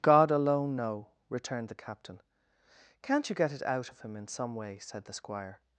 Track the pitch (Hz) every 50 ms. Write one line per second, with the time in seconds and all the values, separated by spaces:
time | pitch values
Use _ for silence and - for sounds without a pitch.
0 | - 151 147 151 160 151 151 143 143 143 143 143 143 143 135 127 117 110 107 104
1 | 107 _ _ _ _ _ 127 123 - - 135 120 117 110 110 - - - 107 _
2 | - - 92 101 _ _ _ _ _ _ _ _ _ _ - - - - _ _
3 | - - 269 294 285 - - - 165 147 143 131 - - 131 131 120 - - -
4 | - 110 107 104 104 - - - 127 120 117 113 107 104 98 95 - - - 104
5 | 101 - 104 - - - 104 101 98 95 98 _ _ _ _